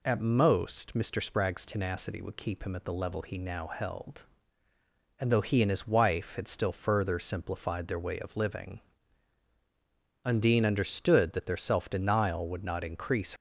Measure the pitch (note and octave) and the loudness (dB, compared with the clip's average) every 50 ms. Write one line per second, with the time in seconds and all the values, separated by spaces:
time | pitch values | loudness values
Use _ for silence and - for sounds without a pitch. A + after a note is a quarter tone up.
0 | _ C#3 A#2+ G2+ A2 A2+ A#2 A#2+ D3 E3 A#2 F2+ F#2 - - - - - - A#2 | _ -2 -2 0 2 2 4 6 6 6 6 4 2 -4 -6 -6 -6 -2 -2 -2
1 | A2 - - A2 - - - G#2+ G2 F#2+ F#2+ - - - - G#2+ F#2+ F#2 F#2 F2+ | -2 0 -2 -2 -4 0 0 0 0 2 0 -2 -4 -2 -2 -2 -2 -2 -2 -2
2 | - - G2 F#2+ F#2+ G2 - - - A2 G2 - - G2 F#2 F#2 - - F2 F2+ | -4 -4 -6 -6 -8 -10 -10 -6 -6 -6 -6 -4 -6 -6 -6 -6 -4 -4 -4 -2
3 | F#2 F2+ F2 E2 E2 - F#2+ F#2 F2+ F2+ F2 E2+ E2 - - - G#2+ F#2 F2 F2+ | -2 -4 -4 -6 -8 -6 -8 -6 -6 -6 -6 -6 -6 -8 -6 -6 -6 -6 -6 -8
4 | - - - - - _ _ _ _ _ _ _ _ _ _ _ _ _ _ _ | -10 -12 -16 -18 -20 _ _ _ _ _ _ _ _ _ _ _ _ _ _ _
5 | _ _ _ _ C3+ A#2+ A#2 G#2 - - C#3+ B2 A2 G2+ G2 - - - G#2+ A2+ | _ _ _ _ 0 2 2 2 2 4 4 4 4 4 0 -2 -2 2 4 4
6 | A#2 G2+ E2+ E2+ - - - - - - - - A2 F#2+ - - - - G#2+ G#2 | 4 4 2 0 -4 -6 -10 -8 -4 -4 -2 0 -2 -2 -2 -2 0 0 2 2
7 | F#2+ F#2+ F2+ E2 - - G#2 F2+ - - F#2 - - - E2+ F2 E2+ - F2+ F2 | 2 0 -2 -2 0 -2 -2 -2 -4 -6 -8 -4 -4 -4 -4 -4 -4 -6 -6 -4
8 | F2 F2 E2+ E2 E2 - - G#2+ G#2+ G#2 - - - F#2+ F#2 - _ _ _ _ | -4 -4 -6 -6 -8 -8 -2 -2 -2 -2 -2 -6 -10 -10 -12 -14 _ _ _ _
9 | _ _ _ _ _ _ _ _ _ _ _ _ _ _ _ _ _ _ _ _ | _ _ _ _ _ _ _ _ _ _ _ _ _ _ _ _ _ _ _ _
10 | _ _ _ _ _ B2 A#2+ A2 G#2 A#2 A#2 A#2 A2 G#2+ G#2 G2+ - - - - | _ _ _ _ _ 0 0 4 4 6 6 6 4 4 2 2 2 2 2 2
11 | - - E3+ A#2+ F2+ D#2+ - F2 - - F2+ - - - A2+ F2+ - - - F#2+ | 4 6 6 6 6 4 -2 -6 -4 -4 -2 0 2 2 2 0 0 -2 -4 -2
12 | G2 G2+ G#2 A2 G#2+ F#2 E2 E2 F2 E2+ F2+ F2+ F#2+ F#2 E2+ F2 E2+ D#2+ E2 - | 2 2 2 2 2 0 0 -2 -4 -6 -6 -6 -6 -4 -4 -4 -4 -6 -8 -10
13 | - - C3+ A2+ F#2 - - - | -2 -2 -2 0 0 -4 -6 -6